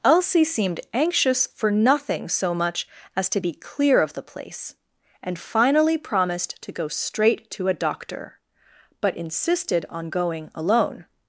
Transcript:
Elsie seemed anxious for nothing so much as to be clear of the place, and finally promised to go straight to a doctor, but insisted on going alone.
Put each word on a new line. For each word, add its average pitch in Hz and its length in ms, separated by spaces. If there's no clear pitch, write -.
Elsie 320 420
seemed 190 340
anxious 269 540
for - 220
nothing 226 580
so 175 280
much 170 320
as 190 140
to 208 100
be 170 140
clear 269 500
of 156 120
the 135 80
place, - 540
and 180 160
finally 302 600
promised 180 640
to 196 100
go 170 160
straight - 640
to 185 180
a 185 60
doctor, - 640
but 196 160
insisted 170 720
on 165 200
going 165 460
alone. 180 500